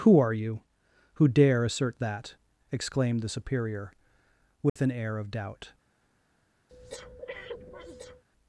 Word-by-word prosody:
"Who 215 Hz, -6 st, +10 dB
are 120 Hz, -6 st, +5 dB
you, 110 Hz, 0 st, -5 dB, 0.5 s
who 155 Hz, -, +6 dB
dare 135 Hz, -2 st, +6 dB
assert 120 Hz, +1 st, -1 dB
that?" 105 Hz, -4 st, -6 dB, 0.4 s
exclaimed 120 Hz, -4 st, -1 dB
the 110 Hz, -, -5 dB
superior, 110 Hz, -3 st, -5 dB, 0.7 s
with 145 Hz, 0 st, 0 dB
an 130 Hz, 0 st, +3 dB
air 110 Hz, -3 st, -5 dB
of 105 Hz, -1 st, -8 dB
doubt. 110 Hz, -5 st, -10 dB
115 Hz, 105 wpm, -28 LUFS, 110-135 Hz, 0.7 s, Who